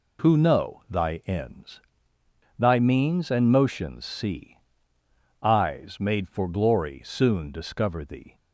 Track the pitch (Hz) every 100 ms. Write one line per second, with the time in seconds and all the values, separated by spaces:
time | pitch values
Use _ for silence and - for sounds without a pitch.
0 | _ - 160 156 165 123 65 - _ 92
1 | 82 80 - 90 62 - - - _ _
2 | _ _ _ _ _ - 120 123 120 127
3 | 143 175 160 123 117 131 135 - 78 62
4 | - - 107 87 - _ _ _ _ _
5 | _ _ _ _ 107 110 87 69 87 -
6 | 101 107 92 - 92 90 110 110 76 67
7 | - - 127 98 76 76 - - 104 82
8 | 73 64 - _ _